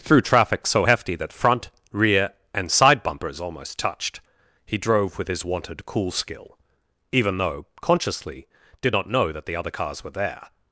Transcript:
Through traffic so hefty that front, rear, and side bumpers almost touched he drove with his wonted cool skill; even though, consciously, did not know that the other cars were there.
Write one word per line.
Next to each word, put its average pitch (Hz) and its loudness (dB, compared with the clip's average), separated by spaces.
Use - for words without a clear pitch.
Through 147 8
traffic 110 2
so 101 2
hefty 95 2
that 78 -8
front, - 2
rear, 101 2
and 92 -4
side 135 6
bumpers 73 -6
almost 82 -10
touched - -6
he - -4
drove 101 0
with 98 -4
his 90 -6
wonted 87 -6
cool 95 -2
skill; - -10
even 104 0
though, 78 -4
consciously, - -2
did 123 0
not 98 -2
know 104 0
that 76 -10
the 82 -6
other 85 -6
cars 73 -6
were - -10
there. 95 -6